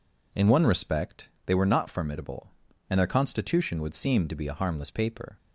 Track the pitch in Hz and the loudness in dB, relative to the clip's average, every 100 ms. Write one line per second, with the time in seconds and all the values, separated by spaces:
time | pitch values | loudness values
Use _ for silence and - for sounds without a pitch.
0 | _ _ _ - 101 143 151 90 - 78 | _ _ _ 2 4 6 4 2 0 -2
1 | 80 - - _ - 92 95 131 - - | -4 -10 -20 _ -2 2 4 2 0 -6
2 | 76 76 73 67 - _ _ _ _ 95 | -4 -6 -8 -12 -14 _ _ _ _ 0
3 | 92 131 139 - - 170 - 82 78 - | 2 0 0 -4 0 -2 0 -4 -4 -2
4 | 135 123 78 76 71 71 92 78 71 - | 0 0 0 -4 -6 -2 -2 -2 -6 -4
5 | 110 - - - _ | -4 -4 -14 -14 _